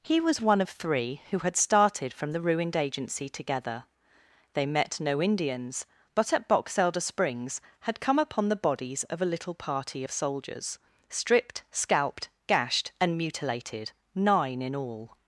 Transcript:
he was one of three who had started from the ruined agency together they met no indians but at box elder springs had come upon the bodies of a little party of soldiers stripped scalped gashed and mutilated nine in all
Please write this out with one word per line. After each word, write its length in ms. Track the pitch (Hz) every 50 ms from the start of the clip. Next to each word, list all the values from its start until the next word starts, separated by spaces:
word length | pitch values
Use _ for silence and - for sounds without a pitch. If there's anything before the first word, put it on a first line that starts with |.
| _
he 160 | - 320 330
was 220 | 330 330 302 -
one 200 | 226 214 208 196
of 80 | 185 -
three 520 | - - - 165 151 131 120 123 139 - - -
who 100 | - 180
had 160 | 165 180 175
started 560 | - - - 214 208 208 208 - - 139 127
from 200 | - - 151 147
the 100 | 151 170
ruined 340 | 170 170 165 165 170 170 165
agency 540 | 165 147 139 - 143 131 - - - 143 135
together 560 | - - 143 - 139 127 - 123 113 120 - _ _ _ _ _ _ _ _ _ _ _ _ _ _
they 120 | 147 139
met 340 | 143 151 151 - - - -
no 220 | 156 147 143 143
indians 640 | 170 202 214 190 170 139 127 123 123 123 127 - - _ _ _ _ _ _
but 180 | 214 220 - 330
at 140 | - 220
box 300 | - 220 - - - - -
elder 200 | 185 175 170 180
springs 640 | 170 - - - 190 147 120 120 123 131 - - - - _ _
had 180 | - - 226 -
come 200 | - - 269 302
upon 300 | 302 _ - 220 208 208
the 60 | 214
bodies 480 | 202 - 147 135 - 131 127 135 - -
of 160 | - 165 165
a 40 | 185
little 280 | 180 170 165 - 180 170
party 500 | - - - 143 135 131 - - 139
of 100 | 131 131
soldiers 680 | - - 156 143 139 139 - - - 123 - - - - _ _ _ _ _ _
stripped 540 | - - - - 233 240 - - - - - _
scalped 580 | - - - - 190 151 143 131 - - - - _ _ _
gashed 460 | - 202 151 120 120 - - - - _ _
and 160 | 180 175 165
mutilated 760 | 165 165 165 - - 147 135 120 120 - - - 110 110 - _ _ _ _ _
nine 480 | 185 196 208 202 180 147 131 127 127
in 120 | 127 127 135
all 420 | 143 135 123 113 110 113 113 - _ _